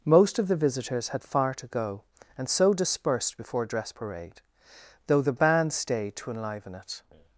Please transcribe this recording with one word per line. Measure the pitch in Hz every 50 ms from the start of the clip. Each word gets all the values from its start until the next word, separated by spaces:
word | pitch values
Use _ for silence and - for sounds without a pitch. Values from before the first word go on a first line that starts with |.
| _
Most | 151 156 175 208 196 - -
of | 208
the | 185 190
visitors | 156 151 139 123 131 120 - 127 123 113 -
had | - -
far | - - - 143 135 131 131
to | - -
go, | 120 - 120 110 104 98 101 _ _ _ _ - _ _
and | - 131 -
so | - - 185 196
dispersed | 208 190 185 - - - - 160 131 113 - - -
before | - 110 - - 123 117
dress | 110 120 113 107 -
parade, | - - 117 104 95 85 85 82 - - _ _ _ _ _ _ - - - - _ _ _
though | - 147 143
the | 135 139
band | 123 - 160 156 160 165 160 156
stayed | - - - - 127 113 104 101 -
to | - - 131
enliven | 113 110 110 107 107 104 - 98 92
it. | 95 - - - - _ _ 76 78 78 _ _